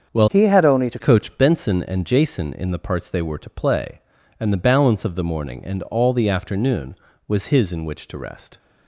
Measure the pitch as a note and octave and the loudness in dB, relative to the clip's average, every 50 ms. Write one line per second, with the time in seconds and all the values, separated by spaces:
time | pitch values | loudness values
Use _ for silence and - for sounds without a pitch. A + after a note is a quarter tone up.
0 | _ _ _ A#2 G#2+ A2 - G3 G#3+ G3+ G3 G3 D#3+ D3 C3+ C3 C3 A#2+ - A#2 | _ _ _ 2 2 4 4 4 4 6 6 6 6 6 4 4 0 -2 -4 -2
1 | - - B2 G#2+ - - _ - C3 D3 E3+ - - - F#2+ F2+ D2+ - F#2 F#2 | 2 4 4 4 2 -2 _ 2 4 4 4 2 0 -2 0 0 -2 -2 -4 -4
2 | F2 - A#2+ C3+ D#3 - - - E2 D2 - - F2+ F#2 F2+ E2+ - - F#2+ F2 | -2 0 2 2 2 0 -2 -6 -6 -6 -6 -6 -4 -4 -4 -4 -4 -4 -4 -4
3 | - - - F2+ E2+ D#2+ D2+ D2 - - _ - - C#3+ A#2 D2+ G1+ G1+ - - | -4 -4 -4 -4 -4 -4 -6 -8 -10 -14 _ -4 -2 -2 -2 -2 -4 -8 -14 -18
4 | _ _ _ _ _ _ _ _ A#2+ G#2+ G2+ F2+ F#2 B2 B2+ C#3 C#3+ B2+ A2 G2+ | _ _ _ _ _ _ _ _ -2 -2 -2 2 2 2 4 4 4 4 2 2
5 | - G2 E2+ F2 E2+ E2+ E2 D#2 D2 C2+ B1 B1 - D#2+ G2 F#2+ - - - A2+ | -2 -6 -4 -4 -4 -2 -4 -4 -6 -6 -10 -10 -8 -6 -6 -6 -6 -6 -2 0
6 | A#2+ B2 B2 B2 A2+ G2+ F#2+ F2+ - - G2+ G2 A2+ C3+ B2 D#2+ C2+ C2+ - _ | 0 0 2 0 0 0 0 -2 -4 -4 -4 -2 0 0 -2 -2 -6 -8 -14 _
7 | _ _ _ _ _ - G#2+ G2+ - - D3 C3+ G#2+ E2+ F2 E2 D#2+ D#2+ D2+ - | _ _ _ _ _ -4 -2 -2 0 2 2 2 2 0 -4 -6 -6 -8 -8 -10
8 | - - - C#2+ B1+ G1+ G1+ - - - - _ _ _ _ _ _ | -12 -14 -12 -12 -10 -12 -14 -16 -20 -20 -20 _ _ _ _ _ _